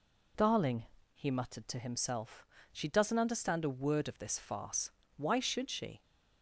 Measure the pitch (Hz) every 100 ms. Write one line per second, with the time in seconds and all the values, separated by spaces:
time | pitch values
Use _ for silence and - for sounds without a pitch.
0 | _ _ _ - 214 226 143 117 - -
1 | _ _ 147 131 120 - - 151 123 120
2 | - 120 104 - - - - - 151 208
3 | 208 226 233 240 - 165 156 127 143 151
4 | 147 - 107 - - 104 - - - _
5 | _ - 151 240 - - 262 - 110 110
6 | _ _ _ _